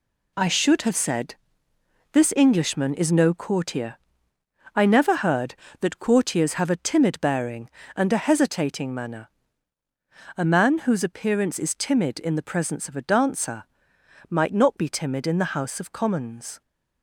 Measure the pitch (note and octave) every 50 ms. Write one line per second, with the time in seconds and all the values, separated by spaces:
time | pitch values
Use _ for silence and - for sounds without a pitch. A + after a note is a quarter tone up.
0 | _ _ _ _ _ _ _ G3 F#3+ F3 - - - C#4+ D#4 - - A3+ - -
1 | - - C3 A#2 - - - _ _ _ _ _ _ _ _ _ _ _ _ _
2 | _ _ - C#4+ D#4 - - C4+ C#4 C4+ A3+ F3 D3+ - - D#3 C3+ C3+ D3 -
3 | F3 D#3+ E3+ E3 E3 E3 F3 - - - G3+ F3+ E3+ - - C#3+ A#2 A2+ A#2 _
4 | _ _ _ _ _ _ _ _ _ _ _ _ _ - _ G#3+ G#3 G3+ G#3 B3
5 | D4 - F#4 D4 - F3+ C#3+ B2 B2 C3+ - _ - - - _ - F3+ - _
6 | - - A#3 B3+ B3 - - F3+ D#3+ D3+ - - F3+ E3 F3+ - _ - - D#4+
7 | C#4 F#3+ - - - D3 C#3 C3 B2 A#2+ A#2 A#2 A#2 - _ - - - - -
8 | F#3+ F#3+ A#3 G#3 - - D4+ - C#4+ - - - D3+ C#3 - - C#3 C3 B2+ B2+
9 | A#2+ A#2 A#2 A2 A2 _ _ _ _ _ _ _ _ _ _ _ _ _ _ _
10 | _ _ _ - - - - - F3 E3 E3+ F3 G3+ B3+ D4+ D#4+ - B3+ A3+ F#3+
11 | G3 F3+ _ - - A3 G#3 G3+ G3+ F3+ C3+ - - - - _ - - C#4+ B3
12 | F3+ C3+ - - - E3+ D#3 D#3 - - - F3 D#3+ - D#3 - - - C#3 C#3+
13 | B2+ - G3 A3+ C4+ C#4 - - - - A#2 A2 - _ _ _ _ _ _ _
14 | _ _ _ - - _ F3 D#3+ D#3 - F#3+ G3+ B3+ - _ - E3+ C#3+ - -
15 | E3 C#3 C3 C3+ - E3 E3 F3+ F#3+ - - D3 C3+ B2+ - - F3+ - - -
16 | A3+ A3 F#3+ D#3 B2 A#2 A2+ A#2 A#2 - - - _ _ _ _ _ _ _ _